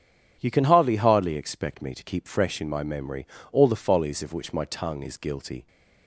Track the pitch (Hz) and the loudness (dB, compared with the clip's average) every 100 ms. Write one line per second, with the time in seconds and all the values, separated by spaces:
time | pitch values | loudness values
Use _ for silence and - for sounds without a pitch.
0 | _ _ _ _ 127 147 139 175 135 107 | _ _ _ _ 0 2 6 6 6 4
1 | 117 107 87 76 - - 76 - 69 65 | 6 6 4 -4 -8 -8 -8 -8 -12 -10
2 | - 87 - - 90 - 78 73 76 73 | -8 -8 -4 0 0 -2 -6 -4 -4 -6
3 | 69 67 65 - - 131 139 110 - 90 | -6 -10 -12 -20 -4 4 4 4 2 2
4 | 76 71 73 82 - 82 73 - 85 73 | 2 -6 -8 -10 -6 -6 -6 -6 -8 -6
5 | 67 - 78 69 - 64 - _ _ _ | -10 -8 -8 -8 -8 -12 -14 _ _ _